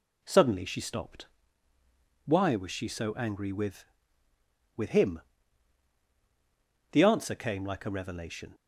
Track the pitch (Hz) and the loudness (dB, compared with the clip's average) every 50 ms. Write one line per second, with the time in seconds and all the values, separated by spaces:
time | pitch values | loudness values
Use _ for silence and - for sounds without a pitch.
0 | _ _ _ _ _ - - 196 165 127 101 92 87 - - 120 - - - 101 | _ _ _ _ _ 6 6 8 8 8 2 -2 -4 -8 -8 -8 -8 -6 -8 -8
1 | 80 - - - - _ _ _ _ _ _ _ _ _ _ _ _ _ _ _ | -8 -10 -16 -20 -20 _ _ _ _ _ _ _ _ _ _ _ _ _ _ _
2 | _ _ _ _ _ 139 151 180 202 165 123 98 92 87 - - - 107 - - | _ _ _ _ _ 2 2 4 4 2 2 0 -2 -8 -8 -8 -8 -8 -6 -6
3 | 120 107 - - 123 110 101 95 101 98 95 101 104 101 - - - _ _ _ | -6 -6 -4 -4 -4 -4 -4 -4 -6 -6 -4 -4 -4 -4 -6 -10 -20 _ _ _
4 | _ _ _ _ _ _ _ _ _ _ _ _ _ _ _ - 110 - - 208 | _ _ _ _ _ _ _ _ _ _ _ _ _ _ _ -8 -6 2 4 4
5 | 185 104 85 80 - _ _ _ _ _ _ _ _ _ _ _ _ _ _ _ | 4 4 0 -8 -14 _ _ _ _ _ _ _ _ _ _ _ _ _ _ _
6 | _ _ _ _ _ _ _ _ _ _ _ _ _ _ _ _ _ _ - 147 | _ _ _ _ _ _ _ _ _ _ _ _ _ _ _ _ _ _ 4 6
7 | 175 208 226 156 - - 107 - - 120 101 95 95 98 98 95 - 110 98 95 | 6 6 4 2 -2 -6 -8 -6 -4 -6 -4 -4 -4 -6 -6 -6 -6 -6 -6 -6
8 | 92 92 90 87 85 80 - - - 90 87 _ _ | -6 -6 -8 -10 -10 -10 -12 -14 -14 -16 -18 _ _